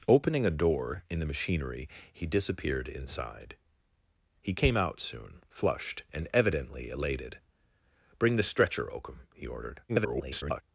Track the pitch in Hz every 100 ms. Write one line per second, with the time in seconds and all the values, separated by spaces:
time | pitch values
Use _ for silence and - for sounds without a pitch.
0 | - 135 160 151 107 76 85 71 62 85
1 | - 82 76 73 - 82 67 62 - -
2 | - - 78 101 - - - 65 - -
3 | 65 - 57 53 52 - _ _ _ _
4 | _ _ _ _ - 92 143 117 87 -
5 | - 58 53 - _ - 95 - - -
6 | - 78 80 123 107 78 67 65 60 64
7 | 73 65 60 - _ _ _ _ _ _
8 | _ _ 117 117 104 - 104 - 55 -
9 | - 62 - - 58 60 58 - - 113
10 | 107 65 65 - 73 60 _